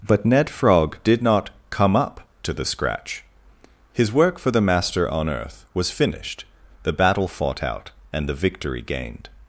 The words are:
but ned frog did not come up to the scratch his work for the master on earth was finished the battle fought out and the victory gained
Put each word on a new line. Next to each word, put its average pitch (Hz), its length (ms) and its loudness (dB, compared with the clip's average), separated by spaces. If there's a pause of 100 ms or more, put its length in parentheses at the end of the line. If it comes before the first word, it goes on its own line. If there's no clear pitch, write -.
but 104 200 2
ned 131 240 4
frog 87 540 4
did 117 180 4
not 107 280 2 (200)
come 98 260 2
up - 260 -2 (220)
to 80 100 -4
the 69 120 -6
scratch - 580 -6 (720)
his 110 180 0
work 170 280 2
for 127 120 -2
the 117 100 2
master 90 480 2
on 80 200 -2
earth 69 440 -8
was 90 180 -2
finished - 540 -4 (380)
the 82 100 -2
battle 95 340 2
fought 71 360 -4
out 55 280 -8 (200)
and 76 160 -4
the 71 60 -2
victory 69 480 -4
gained 62 480 -10 (180)